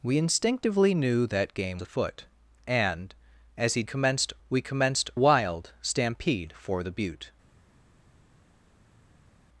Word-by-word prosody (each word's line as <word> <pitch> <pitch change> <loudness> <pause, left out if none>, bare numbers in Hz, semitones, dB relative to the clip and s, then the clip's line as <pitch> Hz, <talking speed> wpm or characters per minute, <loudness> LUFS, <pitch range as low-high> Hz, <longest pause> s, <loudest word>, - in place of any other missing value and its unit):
We 125 +4 +1
instinctively 200 +4 +3
knew 120 -7 +2
that 100 -2 -1
game 95 -2 -5
afoot, 90 - -5 0.4
and, 95 - 0 0.4
as 115 +1 +1
he 120 - 0
commenced, 135 +2 +1 0.2
we 130 0 0
commenced 135 0 +1
wild 125 - +3
stampede 115 - -1
for 90 -2 -5
the 95 - -7
butte. 90 -5 -7
120 Hz, 105 wpm, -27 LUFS, 95-135 Hz, 0.4 s, instinctively